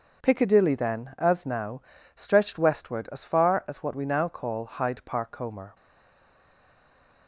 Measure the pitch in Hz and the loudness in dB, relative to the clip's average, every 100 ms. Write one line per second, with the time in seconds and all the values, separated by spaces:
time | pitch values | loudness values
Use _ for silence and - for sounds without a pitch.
0 | _ _ - 254 226 208 180 135 117 113 | _ _ 0 2 6 6 6 2 -2 -4
1 | 123 - 170 175 135 117 104 127 _ - | -8 0 2 2 -2 -4 -6 -10 _ -20
2 | - - - 202 208 - 160 151 - 113 | -20 -12 4 4 4 2 2 0 -6 -8
3 | - 135 - 165 170 190 - 143 147 139 | -6 -12 -2 2 4 2 -4 -8 -6 -4
4 | 139 143 170 - 123 110 113 - 127 123 | -2 -2 -2 -4 -6 -6 -8 -4 -4 -4
5 | - 123 113 - 120 104 98 _ _ _ | -6 -6 -6 -8 -10 -10 -16 _ _ _
6 | _ _ _ _ _ _ _ _ _ _ | _ _ _ _ _ _ _ _ _ _
7 | _ _ | _ _